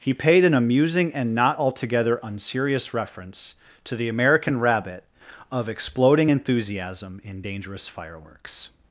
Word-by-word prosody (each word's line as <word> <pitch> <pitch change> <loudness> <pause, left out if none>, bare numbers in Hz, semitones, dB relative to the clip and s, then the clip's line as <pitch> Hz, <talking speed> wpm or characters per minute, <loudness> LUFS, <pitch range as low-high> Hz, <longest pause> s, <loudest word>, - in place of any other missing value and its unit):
He 135 -1 -1
paid 160 +7 +6
an 175 -5 +6
amusing 150 +7 +2
and 120 -5 -3
not 120 +6 +3
altogether 120 -4 0
unserious 125 +6 -3
reference 95 -4 -5 0.3
to - - -7
the 115 0 -3
American 140 +4 +3
rabbit 110 -7 0 0.5
of 120 -3 -4
exploding 135 +7 +3
enthusiasm 100 -8 -2
in 95 -2 -13
dangerous 100 0 -9
fireworks. 80 -2 -10
120 Hz, 130 wpm, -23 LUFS, 100-135 Hz, 0.5 s, paid